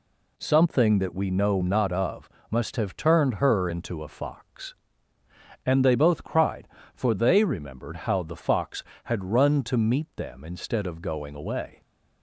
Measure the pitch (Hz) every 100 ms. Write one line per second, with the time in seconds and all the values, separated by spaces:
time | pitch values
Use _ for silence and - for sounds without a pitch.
0 | _ _ _ _ - 151 165 - 113 104
1 | 92 85 98 92 101 98 90 101 98 90
2 | 87 - - _ _ 117 113 - 101 -
3 | 156 165 139 104 139 104 90 85 - 82
4 | 76 - 69 - _ - - - _ _
5 | _ _ _ _ - - - 135 131 123
6 | 160 165 - 160 139 - - - - _
7 | 127 101 117 190 208 95 71 65 71 82
8 | - 98 82 85 - 101 85 - - -
9 | - 113 92 117 143 147 120 123 110 131
10 | 156 - 71 64 80 87 - 113 90 82
11 | 82 78 73 73 85 127 76 - _ _
12 | _ _